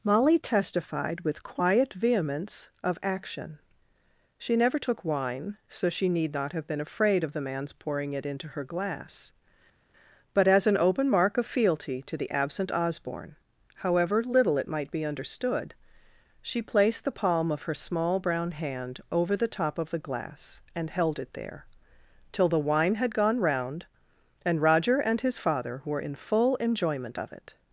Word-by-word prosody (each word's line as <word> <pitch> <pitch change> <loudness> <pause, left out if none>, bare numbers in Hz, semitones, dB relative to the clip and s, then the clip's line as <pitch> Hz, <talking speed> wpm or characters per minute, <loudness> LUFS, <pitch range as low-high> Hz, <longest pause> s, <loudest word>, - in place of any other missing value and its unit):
Molly 240 +11 +6
testified 175 - -1
with 155 -2 -3
quiet 205 +9 +2
vehemence 185 -5 -1
of 180 -2 0
action; 190 -5 -5 0.8
she 235 - 0
never 245 +5 +4
took 240 -7 -3
wine, 145 +5 -3
so 180 - -1
she 185 +2 0
need 165 -4 0
not 140 +2 -3
have 160 -3 -4
been 150 -2 -4
afraid 195 +4 +2
of 155 -2 -3
the 150 - -3
man's 135 +1 -5
pouring 145 -1 -4
it 140 +1 -5
into 140 +2 -6
her 145 -2 -6
glass; 180 +8 -6 1.0
but 195 -1 +5
as 195 0 +7
an 210 -2 +5
open 195 +10 +3
mark 195 0 +4
of 240 - +2
fealty 160 - 0
to 160 - -7
the - - -5
absent 140 +7 -1
Osborne, 170 -1 -3 0.4
however 180 +5 +2
little 250 - +4
it - - -3
might 150 -3 -4
be 160 -2 -3
understood, 150 - -3 0.7
she 235 - -3
placed 215 0 +3
the 280 - -1
palm 165 -5 +1
of 150 - -4
her 160 - -2
small 170 +4 -1
brown 170 -1 -1
hand 130 -5 -6
over 175 +4 +2
the 230 +2 +1
top 165 -6 -3
of 160 -1 -3
the 165 - -3
glass, 145 +2 -8
and 165 -2 -4
held 165 -4 0
it - - -8
there, - - -11 0.7
till 185 -4 +4
the 165 -2 +2
wine 155 +6 +3
had 235 0 -1
gone 215 +3 +3
round, 145 -1 -1 0.6
and 165 -3 +2
Roger 165 - +5
and 225 -3 +1
his 255 -2 +1
father 130 -5 -2
were 150 -1 -2
in 145 - -6
full 235 - +2
enjoyment 160 - -1
of - - -6
it. - - -17
170 Hz, 170 wpm, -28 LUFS, 150-210 Hz, 1.0 s, as